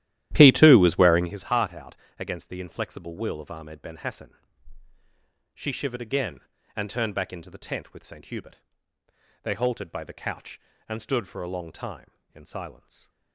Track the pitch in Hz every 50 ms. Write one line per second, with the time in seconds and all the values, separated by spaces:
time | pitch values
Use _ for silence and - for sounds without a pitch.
0 | _ _ _ _ _ _ - - 151 135 127 - 156 156 139 104 90 87 87 -
1 | 92 87 85 87 87 87 95 95 - - 123 120 110 92 90 78 69 67 - _
2 | - _ _ - 95 90 90 85 - _ 95 90 90 87 - - 110 - - 98
3 | 82 85 82 90 113 107 82 76 76 - 85 80 78 78 80 78 - 82 82 82
4 | - 127 - - 76 60 - _ _ _ _ _ - - - - - - - -
5 | _ _ _ _ _ _ _ _ _ _ _ - - 147 127 - - 131 113 123
6 | 120 107 135 139 123 90 71 - _ _ _ _ _ _ _ 110 104 104 - 123
7 | 117 107 98 101 92 - 92 87 82 78 78 - - - 139 95 78 - - -
8 | - - 85 78 - - 123 107 - - - _ _ _ _ _ _ _ _ _
9 | _ _ _ _ _ _ _ _ _ 110 101 98 123 123 120 - 101 82 - 82
10 | 80 - - - - 110 90 - - - - - _ _ _ _ _ - 110 113
11 | - - 139 120 101 - - 98 87 90 92 90 85 82 - - - 110 85 67
12 | 60 _ _ _ _ _ _ 80 73 - - 101 90 80 64 60 _ _ - -
13 | - _ _ _ _ _